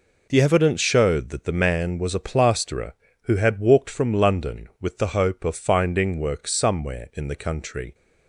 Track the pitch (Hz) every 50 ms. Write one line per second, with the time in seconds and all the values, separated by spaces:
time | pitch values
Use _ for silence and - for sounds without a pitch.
0 | _ _ _ _ _ _ 131 131 135 143 160 165 156 156 90 - - - - 127
1 | 113 95 82 73 65 67 - - _ - 80 90 90 90 87 82 85 87 90 85
2 | 90 90 90 92 - - - 131 127 120 110 - - - - 62 55 - - _
3 | _ _ _ _ _ - 110 95 107 113 104 98 104 117 135 131 - - - -
4 | 135 120 107 101 101 101 98 90 73 67 57 57 58 - _ _ - 90 - -
5 | 107 95 - 104 95 95 92 _ - 85 80 - - - 98 92 92 90 87 98
6 | 95 98 90 80 78 73 71 - - - - - - 113 98 82 73 69 64 62
7 | 60 - _ - 76 69 71 _ - 85 80 76 71 - - 67 64 64 - _
8 | _ _ _ _ _